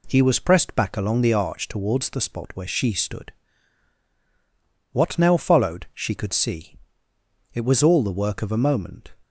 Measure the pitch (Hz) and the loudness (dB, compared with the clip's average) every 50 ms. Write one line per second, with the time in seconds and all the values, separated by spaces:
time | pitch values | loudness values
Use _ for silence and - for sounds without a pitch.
0 | _ - - 131 131 131 123 - - - 185 175 - - - - 107 95 - 110 | _ 2 2 4 4 4 2 0 2 4 4 4 2 0 -2 -2 -2 -2 -2 -4
1 | 98 104 113 120 120 117 113 104 95 82 85 - - - - 104 98 104 117 131 | -2 0 0 2 2 2 2 2 0 -2 -6 -8 -10 -8 -6 -4 -2 0 -2 -2
2 | 131 - - 127 - - - 90 - - - 92 92 90 - - - 120 101 - | -2 -4 -6 -6 -6 -6 -8 -12 -12 -10 -10 -8 -8 -6 -4 -2 -2 -2 -2 -2
3 | - - - 92 - - - _ _ _ _ _ _ _ _ _ _ _ _ _ | -6 -6 -8 -12 -12 -16 -20 _ _ _ _ _ _ _ _ _ _ _ _ _
4 | _ _ _ _ _ _ _ _ _ _ _ _ _ _ _ _ _ _ _ 117 | _ _ _ _ _ _ _ _ _ _ _ _ _ _ _ _ _ _ _ -2
5 | 160 - - - 170 175 180 165 - - 175 143 104 85 82 92 - - _ - | -2 0 2 2 4 4 4 2 2 2 4 4 4 0 -4 -10 -14 -16 _ -10
6 | - - 104 - - 101 - - - 120 90 80 - - - - - _ _ _ | -6 -6 -4 -4 -4 -4 -4 -4 -4 -4 -6 -8 -10 -18 -20 -20 -20 _ _ _
7 | _ _ _ _ _ _ _ _ _ _ _ 120 113 123 135 - 143 160 175 156 | _ _ _ _ _ _ _ _ _ _ _ -4 0 2 2 4 6 4 4 4
8 | 110 101 90 95 101 104 101 - 113 98 107 110 127 147 143 107 90 - - - | 2 0 0 0 -2 -2 -2 -2 -4 -2 0 0 2 0 0 -2 -4 -8 -12 -16
9 | - - - _ _ _ | -18 -20 -20 _ _ _